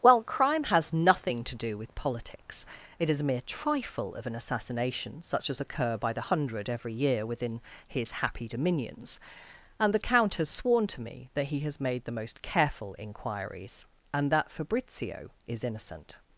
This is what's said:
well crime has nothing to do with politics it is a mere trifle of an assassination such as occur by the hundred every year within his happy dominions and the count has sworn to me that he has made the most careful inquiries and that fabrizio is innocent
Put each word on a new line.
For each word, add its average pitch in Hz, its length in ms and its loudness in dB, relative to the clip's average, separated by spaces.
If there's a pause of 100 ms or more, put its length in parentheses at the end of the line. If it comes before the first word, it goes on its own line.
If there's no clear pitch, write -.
well 233 200 10
crime 294 420 2
has 170 280 4
nothing 160 500 4
to 131 120 -6
do 110 220 -4
with 110 160 -10
politics - 720 -4 (320)
it 165 100 0
is 147 140 2
a 147 40 -2
mere 127 180 0
trifle 240 720 -4
of - 100 -10
an 117 80 -4
assassination 120 880 -2
such - 260 0
as 135 140 -2
occur 120 340 -2
by 113 160 -2
the 117 100 -4
hundred 117 500 0
every 120 240 -4
year 117 340 0
within 117 340 -4 (240)
his - 280 0
happy - 340 -4
dominions 127 720 -2 (580)
and 208 160 4
the 214 60 2
count 233 360 4
has 156 140 2
sworn 240 400 4
to 135 120 -4
me 123 340 -10
that 143 120 0
he 143 140 -2
has 147 200 -4
made 127 240 0
the 120 80 -4
most 113 300 -6
careful 139 540 0
inquiries 101 920 -6 (280)
and 143 160 2
that 156 220 2
fabrizio - 800 -4 (180)
is 117 160 -4
innocent 107 560 -6 (160)